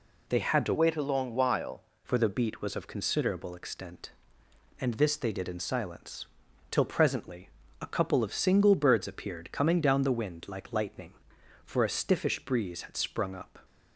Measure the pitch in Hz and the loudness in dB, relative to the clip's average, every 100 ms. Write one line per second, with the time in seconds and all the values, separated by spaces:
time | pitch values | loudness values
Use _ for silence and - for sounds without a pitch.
0 | _ _ _ 120 - 151 110 101 165 156 | _ _ _ 0 2 2 2 4 4 2
1 | 139 139 127 113 127 101 69 65 _ _ | -2 -2 0 2 2 2 -2 -10 _ _
2 | - 123 110 110 113 - 104 104 - 104 | -2 2 2 2 -2 -2 -6 -6 -6 -6
3 | - 156 120 90 90 87 - - 90 87 | -2 0 0 -2 -6 -10 -12 -10 -12 -12
4 | - - _ - _ - _ - 127 110 | -18 -20 _ -20 _ -20 _ -4 -4 2
5 | 147 - 113 98 90 90 - 127 95 85 | 0 2 -4 -2 -6 -6 -4 -4 -4 -8
6 | - - - - _ - - - 131 - | -14 -14 -16 -20 _ -20 -2 0 0 4
7 | 151 127 - 90 92 - - - - - | 4 2 -8 -14 -14 -20 -20 -14 -6 0
8 | 160 139 107 - - 196 208 180 139 113 | 2 4 2 0 2 4 6 6 6 4
9 | 98 - 101 85 82 - 151 175 139 139 | 2 -8 -8 -8 -10 0 2 4 2 2
10 | 139 117 101 85 90 98 - 110 104 - | 2 0 -2 -6 -10 -10 -2 -2 -2 -6
11 | 87 - - - - - - 127 110 - | -16 -18 -20 -20 -20 -20 -4 0 0 0
12 | - 180 - - - 123 95 85 - - | 0 0 2 -4 0 0 0 -6 -10 -6
13 | - - 95 95 - - _ _ _ | -4 -2 -4 -6 -12 -18 _ _ _